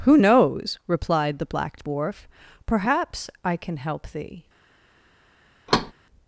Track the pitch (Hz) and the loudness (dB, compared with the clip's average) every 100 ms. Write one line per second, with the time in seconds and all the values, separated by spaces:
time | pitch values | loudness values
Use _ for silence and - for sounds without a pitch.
0 | 247 294 196 247 143 151 - - - 170 | 6 6 8 6 4 0 -10 -12 -4 -4
1 | - 160 147 143 160 147 - - 151 143 | 0 0 0 -4 -6 -6 -6 -10 -8 -6
2 | 156 - - _ - _ - 220 208 302 | -6 -8 -20 _ -20 _ -2 -2 0 -2
3 | 339 - - _ 185 175 - 156 147 147 | -4 -10 -16 _ -6 -4 -6 -8 -8 -8
4 | - 156 - 175 _ _ _ _ _ _ | -10 -12 -12 -16 _ _ _ _ _ _
5 | _ _ _ _ _ _ - - - _ | _ _ _ _ _ _ 0 0 0 _
6 | _ _ | _ _